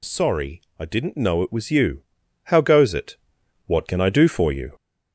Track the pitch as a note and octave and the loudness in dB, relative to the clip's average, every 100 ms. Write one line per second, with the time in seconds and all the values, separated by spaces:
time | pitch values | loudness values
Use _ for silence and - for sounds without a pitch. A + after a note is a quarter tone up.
0 | - - C#3 E2 C#2+ D#2 _ - D#2+ A2 | -12 -4 -2 -2 -6 -12 _ -14 -6 -4
1 | D#3+ - G#2 E2+ F#2 A#2 - D3+ G2+ C#2 | -4 -2 0 0 -2 -6 -2 0 0 -4
2 | _ _ _ _ - E3 C#3+ D3+ C3 E2 | _ _ _ _ 0 0 4 4 4 0
3 | - - _ _ _ _ - E2 - F2 | -8 -20 _ _ _ _ -4 -4 -2 -2
4 | F#2+ G#2 D#3+ - D#2+ C2+ C2 - _ _ | 0 4 2 2 -2 -2 -10 -16 _ _
5 | _ | _